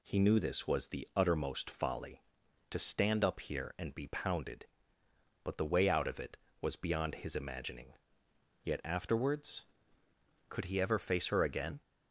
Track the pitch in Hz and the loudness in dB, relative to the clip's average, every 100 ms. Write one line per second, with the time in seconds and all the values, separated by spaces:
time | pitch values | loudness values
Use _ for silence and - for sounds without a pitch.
0 | - 98 101 110 78 - - 69 - - | 0 4 6 6 4 -2 0 0 0 -6
1 | - - 90 80 69 - - - 67 58 | -2 2 4 4 0 -4 -8 -2 -2 -2
2 | 62 - _ _ _ _ _ - - - | -8 -14 _ _ _ _ _ -2 -2 2
3 | 104 107 98 - - 69 65 - 82 76 | 2 4 2 0 -6 -6 -6 -6 -8 -6
4 | 71 - 98 87 71 60 - _ _ _ | -8 -4 -2 -2 -2 -12 -16 _ _ _
5 | _ _ _ _ - - 78 87 95 80 | _ _ _ _ -8 -2 2 4 4 4
6 | 71 - 62 - _ _ 80 - 82 80 | 0 -4 -10 -12 _ _ -4 -2 -2 0
7 | 78 - 82 - 69 65 - 62 62 - | 0 -4 -4 -4 -4 -6 -8 -10 -16 -20
8 | _ _ _ _ _ _ - 73 - 90 | _ _ _ _ _ _ -2 -2 0 -4
9 | - 113 135 151 - - - _ _ _ | 0 2 2 -2 -6 -10 -12 _ _ _
10 | _ _ _ _ _ - 92 95 95 110 | _ _ _ _ _ -6 -2 0 2 0
11 | - 90 - 101 78 71 78 143 _ _ | 2 0 2 2 2 0 -4 -8 _ _
12 | _ | _